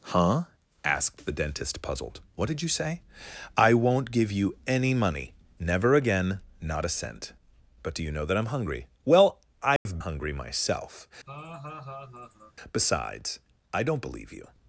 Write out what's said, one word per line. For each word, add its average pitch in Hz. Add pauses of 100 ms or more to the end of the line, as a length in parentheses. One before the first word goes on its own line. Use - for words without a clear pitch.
"Huh?" 95 (380)
asked -
the -
dentist, 73
puzzled. - (140)
"What 101
did 151
you 165
say?" 156 (540)
"I 110
won't 123
give 113
you 98
any 131
money 85 (240)
never 92
again 95 (180)
not 78
a 87
cent." - (500)
"But 78
do 82
you 78
know 76
that 92
I'm 113
hungry?" 80 (180)
"Well, 180 (220)
I've 113
hungry 78
myself. - (1700)
Besides, 57 (340)
I 107
DON'T 143
believe 57
you." 50 (200)